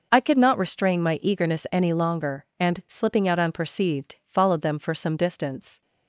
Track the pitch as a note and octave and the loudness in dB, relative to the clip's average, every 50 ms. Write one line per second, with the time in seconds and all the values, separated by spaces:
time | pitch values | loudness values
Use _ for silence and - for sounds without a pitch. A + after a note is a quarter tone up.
0 | _ _ A#3 C4 - - D4+ C4 B3 B3+ - - F#3 - - - G#3 F#3+ F3+ F3 | _ _ 2 2 4 4 4 4 4 4 4 0 -2 -4 -2 0 0 0 2 2
1 | E3+ E3 D#3+ - - G3+ G3+ - F3 E3 D#3+ D#3+ - - - F3+ F#3 E3+ E3 E3 | 0 0 -2 0 0 -2 0 0 0 -2 -2 -4 -4 -4 0 0 2 2 2 0
2 | E3 E3 E3+ E3 D3+ C#3+ C3+ C3+ _ _ _ _ F3+ F3 F3 F3+ - _ - - | 0 0 -2 -2 -4 -6 -6 -8 _ _ _ _ -2 -2 -2 -2 -8 _ -8 -4
3 | - A3 - A3 G3 F#3 F3 F3 E3+ E3 - - E3 - - - G3 F3 D3+ C#3 | -4 0 0 2 2 2 2 2 0 -2 -2 -4 -6 -4 -2 0 0 0 0 -2
4 | C3 _ - _ _ _ _ F#3+ F#3+ G3 F3+ D#3 - D#3 D3+ D3 - - D#3+ - | -6 _ -20 _ _ _ _ 2 2 2 2 0 0 -2 -4 -2 -4 -4 -4 -2
5 | - E3+ D#3 D#3 F3 F3 - - D#3 C#3 C3 - - - - - _ _ _ _ | -2 -4 0 0 -2 -2 -2 -4 -6 -6 -6 -10 -12 -16 -20 -20 _ _ _ _
6 | _ | _